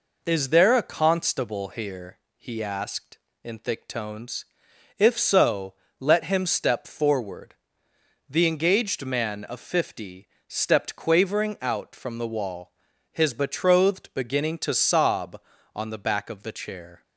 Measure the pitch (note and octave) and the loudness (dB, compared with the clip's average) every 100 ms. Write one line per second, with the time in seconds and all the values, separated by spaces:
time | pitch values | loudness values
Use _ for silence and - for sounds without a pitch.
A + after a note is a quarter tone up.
0 | _ _ - E3 C3+ D#3+ G3 B3 - - | _ _ -2 -2 4 6 6 4 0 2
1 | D#3 E3 - - A2+ G#2 G2 - G#2 F#2 | 2 2 -2 -4 -4 -4 -6 -6 -6 -6
2 | F2+ - _ _ - A2+ G#2 G2 G#2 - | -12 -16 _ _ -8 -6 -4 -4 -4 -8
3 | _ - _ _ A#2+ A2+ - A2+ - A#2+ | _ -20 _ _ -12 -6 -4 -6 -6 -8
4 | G#2+ G#2+ A#2+ - - _ _ _ _ _ | -6 -10 -10 -12 -12 _ _ _ _ _
5 | G#3+ A#3+ - G3 C3 G2+ F#2+ _ _ _ | 4 4 2 4 4 2 -8 _ _ _
6 | C3+ E3 D#3 F#3+ F#3 - C3+ B2 - - | 4 4 4 -2 0 0 0 0 -4 0
7 | D3 C#3 G#2 F2+ - _ _ _ _ _ | 2 2 -2 -10 -14 _ _ _ _ _
8 | _ _ _ C#3+ E3+ D#3 E3 G#3 G#3 - | _ _ _ 0 2 2 2 2 0 -6
9 | C3 B2+ A2 G#2 G#2 A#2+ - F3+ - - | -2 -2 -2 -4 -10 -12 -2 -2 -2 -8
10 | G2 F#2 - _ _ - - D#3 - - | -12 -12 -20 _ _ -6 2 2 2 -6
11 | - E3+ F#3 G#3 G#3+ G#3 B2+ G#2+ F#2+ - | 2 4 4 0 -2 -4 -4 -4 -6 -12
12 | B2 A#2 A#2 A2 G2 F2+ F2+ _ _ _ | -10 -6 -4 -4 -4 -8 -14 _ _ _
13 | _ - D#3 A#2 C#3 - F#3 F3+ F#3+ F#3+ | _ -2 -2 0 -4 0 4 4 4 0
14 | - - A#2+ C#3 D#3 E3 - B2+ - E3 | -8 -8 -2 -2 -2 -4 -2 0 2 2
15 | C#3 G2+ F2+ - _ _ _ G#2+ A2 G#2+ | 2 0 -6 -12 _ _ _ -8 -6 -4
16 | G#2 G#2 - G2+ G#2+ - - F#2 F2 F2 | -2 -2 -4 -10 -8 -10 -10 -10 -12 -20
17 | _ | _